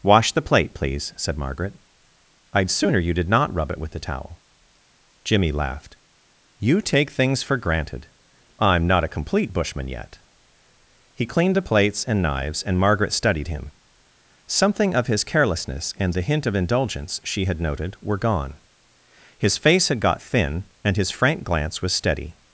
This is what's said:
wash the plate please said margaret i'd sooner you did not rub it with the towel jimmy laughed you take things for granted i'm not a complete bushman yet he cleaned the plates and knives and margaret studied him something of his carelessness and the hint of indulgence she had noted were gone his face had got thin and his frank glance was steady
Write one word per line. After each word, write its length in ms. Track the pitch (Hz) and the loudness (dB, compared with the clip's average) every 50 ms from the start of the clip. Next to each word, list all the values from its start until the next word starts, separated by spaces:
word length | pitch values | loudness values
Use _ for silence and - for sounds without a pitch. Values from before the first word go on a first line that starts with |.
| - | 8
wash 280 | 98 104 110 113 - | 8 8 8 6 4
the 100 | - 160 | -2 -2
plate 320 | 151 - 151 113 76 - - | 0 4 2 2 2 2 -4
please 400 | - 78 67 67 73 - - - | -4 -4 -2 -2 -4 -6 -10 -10
said 220 | - - - 73 | -8 -6 -6 -4
margaret 380 | 76 69 65 69 - 87 101 - - _ _ _ _ _ _ _ _ _ _ _ _ _ _ - | -4 -4 -6 -4 -6 -6 -8 -8 -14 _ _ _ _ _ _ _ _ _ _ _ _ _ _ 0
i'd 180 | 202 190 190 | 0 2 2
sooner 280 | - - 302 302 190 95 | 0 0 0 2 2 2
you 140 | 85 85 85 | 2 2 0
did 160 | 87 85 87 | 0 2 2
not 240 | 107 123 147 - - | 2 2 2 0 -2
rub 180 | 85 76 67 | -4 -4 -4
it 60 | - | -6
with 140 | - 78 78 | -8 -8 -10
the 80 | - 80 | -10 -10
towel 400 | - - 71 67 - - - _ _ _ _ _ _ _ _ _ _ _ _ _ _ _ _ _ _ | -8 -8 -8 -8 -10 -14 -18 _ _ _ _ _ _ _ _ _ _ _ _ _ _ _ _ _ _
jimmy 280 | - 110 98 92 78 | 0 2 2 2 0
laughed 440 | 73 73 73 65 67 71 - - - _ _ _ _ _ _ _ _ _ _ _ _ _ | 0 -2 -4 -4 -6 -10 -14 -18 -20 _ _ _ _ _ _ _ _ _ _ _ _ _
you 220 | 101 110 156 208 | 0 2 2 2
take 300 | 214 - - 139 151 147 | 2 2 2 2 2 0
things 320 | - - 131 131 135 127 - | 0 0 0 0 0 -2 0
for 140 | - 139 | -2 -2
granted 500 | 127 - 87 80 80 76 - - 60 - - _ _ _ _ _ _ _ _ _ | -2 0 0 0 0 -2 -4 -8 -12 -12 -16 _ _ _ _ _ _ _ _ _
i'm 300 | - 110 98 90 85 82 | 2 4 4 4 4 4
not 160 | 87 92 87 80 | 4 4 4 2
a 120 | 78 - | 0 -4
complete 380 | - 73 - - 208 202 104 87 | -6 -4 -2 -2 -2 -2 0 -2
bushman 340 | 87 78 - - 71 67 | -4 -4 -2 -6 -8 -8
yet 320 | 67 65 57 53 - - - _ _ _ _ _ _ _ _ _ _ _ _ _ _ _ _ _ _ _ | -8 -10 -12 -12 -16 -20 -20 _ _ _ _ _ _ _ _ _ _ _ _ _ _ _ _ _ _ _
he 120 | - - | -6 -6
cleaned 300 | - - 170 175 190 185 | -2 0 0 2 2 2
the 80 | 190 | 0
plates 420 | 185 - 113 104 101 104 101 - - | 0 2 4 4 4 4 0 -4 -4
and 160 | - 110 101 | 0 0 2
knives 400 | 87 76 71 67 67 76 76 - | 2 2 0 -2 -4 -4 -6 -6
and 180 | - 104 92 90 | -2 0 2 2
margaret 320 | 90 101 107 101 107 - | 4 4 4 2 0 -2
studied 360 | - - - 113 92 76 69 | -2 -2 0 0 0 0 -4
him 240 | - 85 73 - 71 - _ _ _ _ _ _ _ _ _ _ _ _ _ _ | -6 -6 -8 -8 -12 -16 _ _ _ _ _ _ _ _ _ _ _ _ _ _
something 480 | - - - 185 208 202 - 208 190 - | -6 0 2 2 2 2 2 0 2 2
of 140 | 127 123 | 0 0
his 160 | - 110 104 - | 2 0 0 -2
carelessness 680 | - - 156 143 107 87 - - - 65 73 - - - | 0 2 2 2 2 0 -2 -4 -8 -8 -8 -8 -10 -4
and 160 | - 101 92 85 | -2 -2 0 0
the 80 | 92 | 0
hint 240 | 87 135 147 156 143 | 0 0 -2 0 0
of 100 | 127 98 | 0 0
indulgence 640 | 98 90 85 120 127 135 110 - - 73 - - - _ | 0 0 2 0 0 0 -2 -4 -8 -8 -8 -10 -10 _
she 220 | - - 101 92 | -6 -4 -2 -2
had 160 | 95 87 80 | -2 0 -2
noted 340 | 85 78 71 69 80 92 104 - | -2 -2 -2 -4 -6 -8 -8 -8
were 160 | - 104 104 | -4 -4 -4
gone 360 | 95 113 117 104 80 69 67 69 - _ _ _ _ _ _ _ _ _ _ _ _ - - _ | 0 0 0 0 0 -2 -6 -10 -16 _ _ _ _ _ _ _ _ _ _ _ _ -20 -20 _
his 200 | _ - 101 - | _ 0 0 0
face 320 | - - 151 175 185 - - | 2 2 4 4 4 2 0
had 100 | 147 110 | -2 0
got 220 | 98 95 - - | 2 0 0 0
thin 420 | - - - 123 87 71 73 87 - - _ _ - | -4 -2 0 0 0 0 -2 -6 -8 -10 _ _ -2
and 120 | 107 95 | 0 0
his 140 | 107 92 - | 0 -2 -2
frank 340 | - - 127 135 160 - - | -2 0 0 0 0 -2 -4
glance 380 | - 87 78 73 78 - - | -2 -2 -2 -2 -4 -6 -6
was 120 | - 92 - | -4 -4 -4
steady 420 | - - 92 73 - 67 82 - _ _ _ | -2 0 0 -2 -2 -4 -12 -16 _ _ _